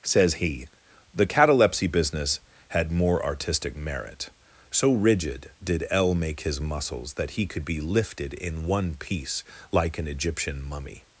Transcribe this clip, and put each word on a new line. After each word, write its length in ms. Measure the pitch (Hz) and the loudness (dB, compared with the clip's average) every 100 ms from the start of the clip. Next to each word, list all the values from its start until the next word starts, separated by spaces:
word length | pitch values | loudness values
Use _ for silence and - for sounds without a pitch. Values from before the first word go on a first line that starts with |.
Says 320 | - 107 90 | 4 4 4
he: 320 | 82 85 64 65 _ _ - _ | 4 -4 -4 -10 _ _ -20 _
"The 140 | - 101 | 0 2
'catalepsy 580 | 147 151 135 104 - | 6 6 8 6 4
business' 540 | 92 85 76 78 73 - _ _ _ | 0 2 0 -2 -4 -4 _ _ _
had 220 | 85 82 | -2 0
more 320 | 85 87 87 | 2 2 2
artistic 520 | 73 71 - 78 73 | 0 -4 -4 -4 -4
merit. 560 | 73 76 67 - - - _ _ - - | -6 -6 -6 -10 -12 -14 _ _ -20 -4
So 220 | - 139 | 2 4
rigid 580 | 120 110 104 78 65 - - | 6 4 4 0 -6 -14 -10
did 220 | - 85 82 | -2 0 2
L. 240 | 95 92 | 2 4
make 240 | 87 82 76 | 2 0 -2
his 220 | 80 71 | -4 -4
muscles 540 | 76 73 - 64 62 | -4 -4 -4 -8 -8
that 160 | - 80 | -6 -4
he 140 | - | -2
could 200 | 95 - | -4 -4
be 160 | 76 80 | -4 -4
lifted 520 | 76 107 107 - 71 | 0 0 0 -6 -8
in 320 | - 87 80 | -6 -8 -4
one 300 | 80 98 90 | 0 0 0
piece 480 | 73 - 90 67 - - - - | -6 -6 -6 -4 -8 -10 -20 0
like 280 | 90 85 80 | 0 0 -4
an 80 | 78 | -6
Egyptian 560 | 71 82 78 - 69 | -4 -4 -4 -6 -6
mummy. 420 | 69 71 64 - _ _ | -8 -8 -10 -16 _ _